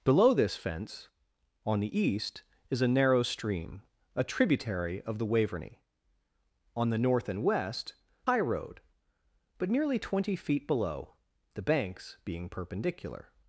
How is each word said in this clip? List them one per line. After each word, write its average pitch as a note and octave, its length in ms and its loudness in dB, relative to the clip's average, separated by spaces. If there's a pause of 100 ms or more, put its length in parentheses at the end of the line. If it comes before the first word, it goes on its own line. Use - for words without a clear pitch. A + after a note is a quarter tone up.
Below G3 300 6
this A#2+ 220 2
fence, - 540 -8 (540)
on G#2+ 160 2
the G#2+ 200 0
east, A2+ 420 -2 (300)
is B2 100 0
a B2+ 60 4
narrow C3 340 4
stream, G2 640 -4 (320)
a C3 80 0
tributary G#2 800 -2
of A2 160 -6
the A2+ 80 -2
Waverney; G#2 560 -2 (920)
on A#2 140 2
the A2+ 80 2
north B2 320 2
and G2+ 140 -4
west, C3+ 500 -2 (320)
high B3 160 2
road, A2+ 400 -4 (800)
but F3+ 100 -2
nearly C4+ 300 0
twenty G3 360 -2
feet D3 320 -2
below, F#2 500 -2 (360)
the G2+ 100 -8
banks G#2+ 600 -2
being F2 260 -6
perpendicular. F#2 840 -8 (160)